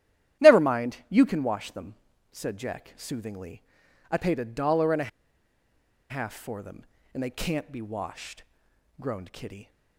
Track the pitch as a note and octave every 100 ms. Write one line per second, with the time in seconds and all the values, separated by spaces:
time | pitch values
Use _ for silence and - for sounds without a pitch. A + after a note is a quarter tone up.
0 | _ _ _ _ D4+ A3 D3 A#2+ A#2+ -
1 | - G3+ C#4 E3+ B2+ G#2 - G2+ F#2+ G#2
2 | _ _ _ - C3+ G2 A#2 - - -
3 | - B2+ G#2+ G2 F2+ - _ _ _ _
4 | _ E3+ F3+ C3+ A#2 A2+ C#3+ D#3+ D#3+ D#3
5 | C3 _ _ _ _ _ _ _ _ _
6 | _ C3+ A2 - - G#2 G2+ G2 - _
7 | _ C3+ B2+ - - D3+ - C3 G#2+ G#2+
8 | E2+ - - - - _ _ _ _ -
9 | C3 A2+ F2+ - G#2 G2+ - _ _